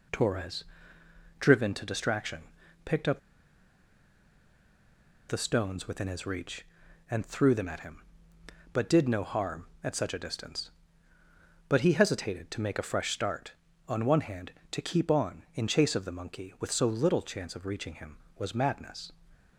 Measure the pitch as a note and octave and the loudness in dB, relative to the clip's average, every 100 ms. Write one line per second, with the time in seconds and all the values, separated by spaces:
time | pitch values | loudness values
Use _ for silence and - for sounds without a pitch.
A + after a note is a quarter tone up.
0 | _ - A2+ F#2 E2+ - - - - - | _ 0 0 0 -6 -10 -14 -20 -20 -20
1 | - - - - - A#2+ G#2+ G2 G2+ G2 | -20 -20 -20 0 8 8 8 -2 -6 -4
2 | - G#2+ - E2 D#2+ - - - - D#3 | -2 -2 -4 -12 -16 -20 -20 -18 -4 0
3 | - C3+ _ _ _ _ - _ _ _ | 0 -2 _ _ _ _ -20 _ _ _
4 | _ _ _ _ _ _ _ _ _ _ | _ _ _ _ _ _ _ _ _ _
5 | _ _ - A#2 - C3 G2 F#2 - G2+ | _ _ -8 -6 0 0 0 -6 -8 -6
6 | G2 F2+ G2 F#2 F2 - - - - - | -6 -6 -6 -6 -8 -14 -14 -20 -20 -20
7 | - A2+ - - C#3 A2 F2+ D#2+ E2+ D#2 | -6 -6 -4 4 4 4 0 -8 -12 -16
8 | - - - - - - - - A#2 E3 | -20 -20 -20 -20 -20 -20 -4 -2 4 4
9 | C3 A2 F#2 A2+ F#2+ E2 - - - - | 6 2 0 -2 -2 -6 -14 -8 -6 -4
10 | G2+ F2+ - - - - - - _ _ | -4 -4 -8 -10 -10 -12 -12 -18 _ _
11 | _ - - - - - - C3+ E3+ D3+ | _ -20 -20 -20 -20 -20 2 4 6 6
12 | G#3 B2 - E2+ F2 - G#2 - - G#2 | 4 4 -2 -8 -8 -4 -2 -2 -2 -2
13 | - - G#2+ E2+ - - _ _ - A2+ | -2 -2 -2 -4 -10 -20 _ _ -6 -2
14 | A2+ D#3 A2 F#2 F2+ - - - - E3+ | 2 2 2 -10 -12 -18 -8 -8 -2 0
15 | D#3+ D3+ G2 E2+ - - A2 - D3 G2+ | 2 2 2 -6 -12 -4 0 4 4 2
16 | F#2+ F2+ F2+ - F#2+ - - - A#2+ A2 | -6 -10 -10 -12 -14 -8 -6 0 0 2
17 | D#3+ D3+ - G2+ F2 F2+ F#2+ G2+ - D#2+ | 2 2 -2 -10 -8 -8 -6 -6 -8 -12
18 | D#2 D2+ - - G2 A2 C#3 - - - | -16 -16 -20 -8 -6 0 0 -2 -10 -14
19 | - - - - - | -16 -18 -20 -20 -20